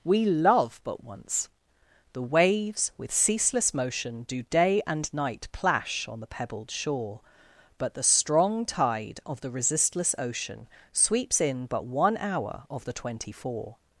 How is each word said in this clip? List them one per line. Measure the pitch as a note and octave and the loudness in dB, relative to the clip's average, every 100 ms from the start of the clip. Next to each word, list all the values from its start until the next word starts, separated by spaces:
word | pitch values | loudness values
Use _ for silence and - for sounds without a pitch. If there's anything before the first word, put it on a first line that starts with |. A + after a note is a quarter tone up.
We | D#3+ G#3+ | 4 4
love | A3 D#3+ F3 A#3+ B2 - | 4 6 6 6 2 -4
but | - - | -10 -10
once. | A#2+ G2 - - - _ _ _ _ _ _ | -12 -16 -4 -4 -4 _ _ _ _ _ _
The | B2+ | -8
waves, | B2 D#3 F3+ G#3+ G#3 G#3+ - - | 2 6 6 4 -2 -2 -4 -4
with | - | -4
ceaseless | - - A3 - B3 - | 0 2 2 2 2 0
motion, | C#3 B2+ - B2 A#2 | 0 -2 -4 -6 -8
Do | A#2+ B2+ | -6 -8
day | A#2+ E3 F3+ G3+ - | 0 4 4 4 0
and | D#3 D3+ | -4 -4
night | D#3 C#3 A2 - | -2 -2 -4 -12
plash | - F#3 C#3 - - - | -2 2 2 -2 -8 -8
on | A2+ | -10
the | A2 | -12
pebbled | - A#2+ A2 A2+ | -8 -8 -8 -8
shore; | - D3+ C#3 A2 G#2+ _ _ _ _ _ _ | -6 -4 -4 -4 -10 _ _ _ _ _ _
But | B2+ | -6
the | - | 2
strong | B2+ - - D3+ F#3+ A3+ | 4 4 4 4 4 0
tide | A#3 - B2+ A2 A2 - - | -4 0 0 0 -6 -12 -10
of | C3+ | -8
the | C3+ | -6
resistless | B2+ B2 D3+ - F3+ F3 - | -2 0 2 0 0 -2 -2
ocean | B2+ A#2 - A2 A2+ - _ | -4 -6 -8 -10 -16 -20 _
Sweeps | - - A3 - - | 0 2 2 0 0
in | D3+ B2+ B2+ | 0 -2 -4
but | A#2 | -4
one | B2 C3 F#3 A3 | -4 2 2 2
hour | G#3 F3+ G2+ - - | -2 -2 -4 -8 -10
of | C#3 | -8
the | - | -8
twenty | - B2 A2+ - | -8 -8 -8 -10
four. | - C3 A2+ A2 A2+ _ _ | -8 -6 -6 -8 -14 _ _